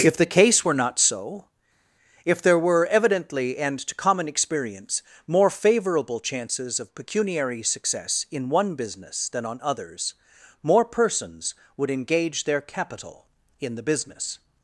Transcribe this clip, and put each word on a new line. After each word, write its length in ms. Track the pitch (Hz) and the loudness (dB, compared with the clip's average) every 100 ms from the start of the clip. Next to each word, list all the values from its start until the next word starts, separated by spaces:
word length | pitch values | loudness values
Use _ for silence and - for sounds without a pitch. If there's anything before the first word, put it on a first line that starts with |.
If 140 | 165 - | 2 2
the 80 | |
case 400 | 170 180 226 220 | 2 6 6 6
were 80 | 170 | 2
not 240 | 139 123 - | 0 -2 2
so; 480 | - 104 107 196 _ _ _ _ _ _ _ _ | 0 0 -10 -14 _ _ _ _ _ _ _ _
if 180 | 170 170 | -2 2
there 160 | 190 170 | 4 4
were, 280 | 175 170 170 | 4 2 4
evidently, 680 | 214 220 190 160 139 127 127 | 4 4 0 -2 -4 -4 -2
and 220 | 143 139 | -4 -4
to 160 | - | -8
common 320 | - 190 185 156 | 0 2 2 0
experience, 760 | - - 156 120 98 101 - _ - - | -4 -2 -2 -4 -10 -8 -8 _ -20 0
more 220 | 175 196 | 4 4
favorable 680 | - 208 233 190 165 123 117 | 4 2 4 2 0 0 -6
chances 640 | - 131 117 - 123 117 | -4 -8 -6 -6 -4 -6
of 120 | 113 | -8
pecuniary 680 | - - 208 202 165 131 120 | -14 -4 -2 0 0 -2 -2
success 600 | 110 - - 107 85 - - | -4 -4 -4 -4 -4 -6 -4
in 180 | 143 127 | -6 0
one 260 | 160 202 | 2 0
business 540 | 143 113 95 87 - - | -4 -6 -8 -12 -8 -6
than 180 | 123 | -6
on 160 | 113 123 | -6 -6
others, 540 | 143 120 87 85 - - _ _ - _ | -4 -4 -8 -8 -10 -10 _ _ -20 _
more 220 | 147 202 | 4 4
persons 680 | 226 - 226 - 92 82 - - _ - | 4 0 0 0 -8 -10 -12 -12 _ -4
would 140 | 139 | -2
engage 540 | 135 123 165 165 151 | -2 0 0 0 -4
their 160 | - 143 | -2 -2
capital 680 | - - 175 107 87 - _ _ _ _ | -2 -6 -6 -8 -14 -18 _ _ _ _
in 140 | 131 | -8
the 80 | 117 | -4
business. 560 | 113 147 - - - - _ _ | -2 -2 -2 -10 -12 -12 _ _